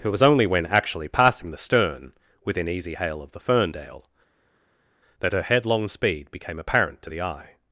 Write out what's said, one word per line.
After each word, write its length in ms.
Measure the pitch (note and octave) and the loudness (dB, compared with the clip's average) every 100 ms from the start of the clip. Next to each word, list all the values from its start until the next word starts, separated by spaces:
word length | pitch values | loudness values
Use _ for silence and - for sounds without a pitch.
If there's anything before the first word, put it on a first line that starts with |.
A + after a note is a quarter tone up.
It 60 | G#2+ | -2
was 140 | G2 | 4
only 240 | C3+ D3 G#2 | 6 6 4
when 180 | F#2 | 2
actually 420 | D#2+ G#2 - E2+ D#2 | 2 0 0 -8 -4
passing 440 | - B2+ - F2 | 4 4 4 -10
the 60 | D#2+ | -6
stern 560 | - B2 F#2 C2+ C2 _ _ _ | 0 2 2 -4 -16 _ _ _
within 240 | - F#2 E2+ | -6 -4 -4
easy 280 | F2+ E2+ | -6 -8
hail 260 | D#2 F2 D#2 | -6 -6 -6
of 120 | C#2+ | -12
the 60 | - | -10
Ferndale, 680 | - B2 F2+ D#2 C#2+ C2+ _ _ _ _ _ _ _ _ _ _ _ _ | 0 0 0 -4 -14 -18 _ _ _ _ _ _ _ _ _ _ _ _
that 140 | F#2 | -2
her 80 | G2 | -2
headlong 460 | - B2 A2 A2+ G#2 | 2 2 4 0 0
speed 420 | - G#2 D#2 C#2+ | 0 -2 -2 -8
became 300 | - - D#2+ | -14 -10 -10
apparent 420 | - B2 E2+ C#2+ | 0 2 2 -4
to 100 | - | -12
the 140 | E2 | -6
eye. 320 | F2+ D2 - _ _ | -6 -6 -14 _ _